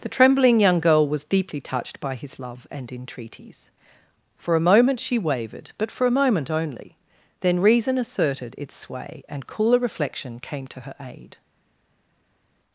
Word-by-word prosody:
The - - -7
trembling 260 -2 +6
young 185 -4 +5
girl 155 -2 +4
was 150 0 -3
deeply 190 -4 -1
touched 130 -2 -6
by 135 -2 -5
his 135 +2 -10
love 125 -1 -11
and 130 -4 -10
entreaties. 125 -2 -13 0.7
For 170 - -1
a 165 +2 +2
moment 245 +6 +6
she 250 -1 -1
wavered, 130 - -5
but 220 - -3
for 250 - 0
a 245 +1 +1
moment 225 - +1
only; 155 -5 -5 0.4
then 180 -1 +2
reason 235 +6 +3
asserted 135 - -3
its 145 -2 -10
sway 130 - -11
and 140 -3 -9
cooler 225 - +2
reflection 150 - -5
came 135 +1 -8
to 130 - -13
her 135 +2 -13
aid. 125 - -15
155 Hz, 160 wpm, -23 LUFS, -, 0.7 s, trembling